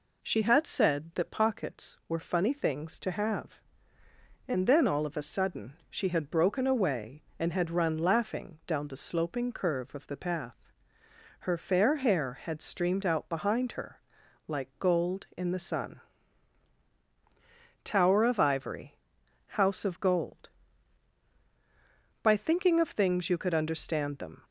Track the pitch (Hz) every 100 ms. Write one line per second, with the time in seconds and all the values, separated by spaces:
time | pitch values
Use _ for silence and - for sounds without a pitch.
0 | _ _ - 226 208 254 - - 196 143
1 | 160 - 170 - 220 - 147 - - -
2 | _ 165 - 170 196 285 165 139 156 -
3 | 190 180 214 185 - - _ _ _ _
4 | - - - - - 185 185 302 240 147
5 | 151 147 - - 190 139 104 - _ -
6 | 185 165 143 165 180 269 262 262 175 123
7 | 107 147 _ - 165 170 165 170 165 156
8 | 170 226 226 135 120 - - 151 147 135
9 | - 165 170 240 247 - 180 135 120 143
10 | - 139 180 170 123 - _ _ _ _
11 | _ - - - - 170 - 180 220 302
12 | 262 180 131 123 - 160 - - 175 190
13 | 190 165 - 165 202 233 254 - 113 -
14 | _ _ _ _ - 147 135 _ 180 170
15 | 175 190 - - 175 180 - 151 120 123
16 | _ _ _ _ _ _ _ _ _ _
17 | _ _ _ _ _ - - _ - 202
18 | 180 196 233 233 147 139 120 85 - _
19 | _ _ _ _ _ - 196 196 196 175
20 | 185 180 123 - - _ _ _ _ _
21 | _ _ _ _ _ _ _ _ _ _
22 | _ _ 214 214 - 349 370 330 330 -
23 | 185 180 - 175 185 160 156 160 - 156
24 | 147 143 - 135 _